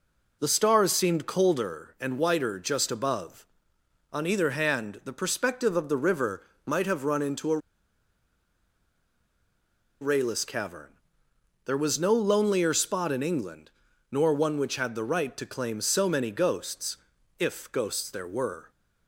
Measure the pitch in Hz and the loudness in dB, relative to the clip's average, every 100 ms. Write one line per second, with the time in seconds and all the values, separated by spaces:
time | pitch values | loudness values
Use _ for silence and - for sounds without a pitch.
0 | _ _ _ _ 147 - 214 220 190 - | _ _ _ _ -2 2 6 6 6 2
1 | 180 170 - 180 185 143 101 80 80 _ | 2 2 0 2 4 4 -2 -6 -14 _
2 | 131 127 165 170 123 95 87 135 - 117 | -6 0 2 2 0 -2 -2 -2 -2 0
3 | 135 120 85 - - _ _ _ _ _ | 0 -2 -6 -16 -20 _ _ _ _ _
4 | _ 143 160 208 156 139 156 135 107 - | _ -6 -2 0 0 2 2 0 -2 -10
5 | - 131 180 - 254 254 233 170 147 143 | -12 -6 -4 -2 -2 0 0 0 0 0
6 | 160 170 117 92 - _ - 156 190 170 | 2 0 -2 -4 -14 _ -4 -2 0 -2
7 | 139 147 143 135 151 156 - _ _ _ | -2 -2 -2 -4 -2 -2 -4 _ _ _
8 | _ _ _ _ _ _ _ _ _ _ | _ _ _ _ _ _ _ _ _ _
9 | _ _ _ _ _ _ _ _ _ _ | _ _ _ _ _ _ _ _ _ _
10 | 139 143 123 104 - 120 98 78 73 _ | 0 2 2 -2 -4 -4 -6 -10 -18 _
11 | _ _ _ _ _ _ - 139 151 143 | _ _ _ _ _ _ -2 0 0 0
12 | 175 233 202 208 214 190 170 147 - 190 | 2 4 4 4 4 4 2 2 0 -2
13 | 170 131 151 165 92 78 76 _ _ _ | 0 0 0 -2 -4 -12 -20 _ _ _
14 | _ 135 160 143 156 151 135 139 127 113 | _ 2 2 4 2 0 -2 -2 -4 -4
15 | 113 175 139 - 120 - 120 107 - - | -2 -2 -2 -6 -10 -6 -4 -2 0 2
16 | 196 147 117 104 175 95 - - - - | 2 0 -2 0 0 0 -6 -10 -10 -10
17 | _ _ _ _ 165 - - 143 101 - | _ _ _ _ -4 -4 -6 -4 -2 -4
18 | - 101 90 107 120 80 - _ _ _ | -6 -8 -6 -4 -4 -6 -16 _ _ _